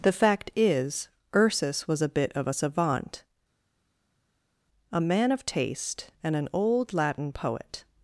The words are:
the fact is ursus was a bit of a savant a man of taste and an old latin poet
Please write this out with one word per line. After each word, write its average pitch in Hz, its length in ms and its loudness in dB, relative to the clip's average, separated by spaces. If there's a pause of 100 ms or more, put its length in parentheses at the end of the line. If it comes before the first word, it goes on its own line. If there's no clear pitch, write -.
the 190 100 4
fact 208 440 2
is 147 540 2 (260)
ursus 202 520 2
was 156 140 0
a 151 80 2
bit 143 240 0
of 139 140 -2
a 139 80 -2
savant 147 720 -2 (1700)
a 175 80 0
man 190 320 2
of 262 140 -2
taste - 640 -4 (140)
and 160 120 0
an 147 160 -2
old 226 420 0
latin 147 380 -2
poet - 540 -8 (200)